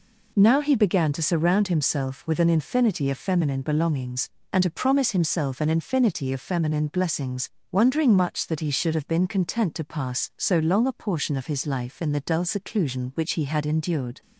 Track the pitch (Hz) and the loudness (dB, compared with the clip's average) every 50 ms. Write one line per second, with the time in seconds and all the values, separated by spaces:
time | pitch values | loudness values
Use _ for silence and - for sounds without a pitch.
0 | _ _ _ _ _ _ _ 208 196 220 254 294 285 285 285 202 214 175 - 180 | _ _ _ _ _ _ _ 4 6 6 6 4 2 2 2 2 2 2 2 2
1 | 160 147 143 - 160 - 180 156 160 175 185 208 208 - 175 156 143 - - 143 | 2 2 0 -2 -2 -2 0 2 2 2 2 2 2 2 0 0 0 -2 -2 -2
2 | 135 131 127 - - - 160 147 170 170 165 160 - - - 254 247 226 - - | -2 -4 -6 -8 -4 -4 0 2 2 2 2 2 0 0 0 2 2 2 2 0
3 | 143 135 135 - - - 185 175 160 143 135 135 127 - 147 156 165 170 151 131 | 0 -2 -2 -2 -2 -2 0 0 0 0 -2 -2 -2 -2 0 0 0 0 0 -2
4 | 127 123 123 127 - - _ - - _ - 190 180 175 _ - - 262 269 277 | -4 -6 -6 -8 -8 -8 _ -20 -12 _ 0 0 0 0 _ -2 0 2 2 2
5 | 262 - - 180 165 - - 170 147 135 131 - 156 156 160 165 - - - 262 | 0 0 0 0 0 0 0 -2 -2 -2 -2 -2 0 0 0 0 0 0 0 2
6 | 254 214 - - 139 131 135 131 - - 185 170 160 151 147 151 151 147 - 180 | 2 2 0 -2 -4 -4 -4 -4 -4 -4 -2 0 0 0 0 -2 -2 -2 0 -2
7 | 185 170 - - 139 127 127 127 - - - - _ _ - 185 226 262 262 302 | -2 -2 -2 -4 -4 -4 -4 -6 -8 -10 -12 -20 _ _ 0 2 2 4 2 2
8 | 311 262 208 185 180 - _ - - - 165 147 160 147 139 - - 165 156 160 | 4 4 4 4 4 0 _ -8 -4 -4 -4 -2 -2 -2 -2 -2 -2 0 0 -2
9 | 143 - 160 170 185 180 - 196 175 - - 233 226 170 - - 151 _ - 151 | -2 0 0 0 0 0 0 -2 -2 -2 -2 -2 -2 -2 -2 -6 -8 _ -4 -4
10 | 131 127 123 - - - _ _ - - 190 165 156 160 180 214 240 262 - - | -4 -4 -4 -6 -8 -8 _ _ -4 0 0 2 2 2 2 2 2 0 -4 -4
11 | - 214 175 147 - - 143 135 - - 151 139 - 151 139 127 123 127 - - | -4 -4 -2 -2 -2 -2 -4 -4 -2 -4 -6 -4 -2 -4 -4 -4 -4 -6 -8 -6
12 | 175 151 143 147 - - 165 165 180 - - 196 _ - - 220 170 131 123 127 | -4 -2 -2 -2 -2 0 -2 0 0 -2 -4 -6 _ -4 -2 -2 -2 0 -2 -4
13 | 123 127 - - 156 - - 175 147 135 151 151 151 147 156 160 151 175 170 147 | -6 -4 -4 -4 -4 -2 -2 -4 -2 0 -2 -2 0 0 -2 0 0 0 -2 -2
14 | 127 123 117 - _ _ _ | -2 -6 -8 -12 _ _ _